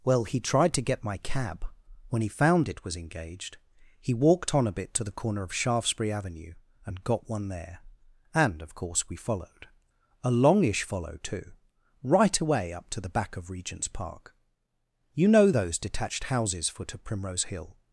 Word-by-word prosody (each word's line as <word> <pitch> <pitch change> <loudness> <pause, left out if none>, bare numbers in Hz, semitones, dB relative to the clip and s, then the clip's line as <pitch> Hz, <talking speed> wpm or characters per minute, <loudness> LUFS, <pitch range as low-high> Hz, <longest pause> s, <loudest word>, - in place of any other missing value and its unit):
Well 130 -2 +4
he 110 +5 -3
tried 170 +8 +3
to 140 - +2
get 130 +1 -2
my 105 -4 -5
cab; 105 -7 -7 0.4
when 115 -1 -1
he - - -1
found 150 - +4
it - - -9
was 90 -3 -6
engaged, 80 +2 -11 0.4
he 125 - -1
walked 155 +5 +4
on 140 -4 +5
a 110 - -1
bit 95 +3 -9
to 115 - +2
the 105 -3 -10
corner 105 -4 -4
of 90 - -10
Shaftesbury 115 -2 +1
Avenue 85 -5 -9 0.3
and 95 -1 -11
got 115 +1 -2
one 105 -3 -5
there. 85 -1 -11 0.5
And, 80 - +3
of 80 - -15
course, 85 -1 -1
we 90 - -10
followed. - - -7 0.6
A 125 - +1
longish 145 - +5
follow, - - -8
too! - - -8 0.5
right 190 - +5
away 150 - 0
up 85 - -13
to - - -5
the 95 -1 -10
back 100 -1 -3
of 95 0 -11
Regent's 90 -1 -5
Park. - - -13 0.8
You 165 +6 +4
know 210 -2 +9
those 90 - +1
detached - - -5
houses 110 - 0
foot - - -11
of - - -16
Primrose 95 -4 -3
Hill? - - -12
105 Hz, 185 wpm, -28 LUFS, 90-130 Hz, 0.8 s, know